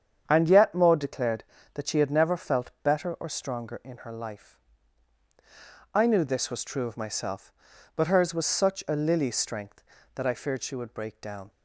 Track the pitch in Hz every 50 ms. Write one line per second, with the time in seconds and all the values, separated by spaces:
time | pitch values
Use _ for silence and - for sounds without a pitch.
0 | _ _ _ _ _ - 151 160 165 156 185 196 214 - - 180 175 170 170 151
1 | 147 135 - - 127 117 113 110 - _ _ - - _ _ - - - - 151
2 | 147 135 143 151 160 160 180 165 - - 147 123 123 - _ _ _ 147 151 147
3 | - 180 165 _ - 156 - - - 139 127 120 117 113 120 - _ 135 123 -
4 | - 120 113 113 113 110 107 - - - _ _ _ _ _ _ _ _ _ _
5 | _ _ _ _ _ _ _ _ _ _ - - - - - - - _ - 202
6 | 226 240 226 190 160 123 131 123 - - 123 - - - - 143 123 117 110 117
7 | 110 107 - - - 104 98 - - - _ _ _ _ - - - _ _ -
8 | 160 151 190 185 180 165 - 165 156 - - - 196 196 - - - - 156 147
9 | 151 156 170 165 143 123 110 - - - 120 107 101 98 _ - _ _ - -
10 | _ _ _ - 127 131 120 - - 147 135 127 - - 139 123 120 113 _ -
11 | 107 110 - _ - 107 104 101 95 101 _ _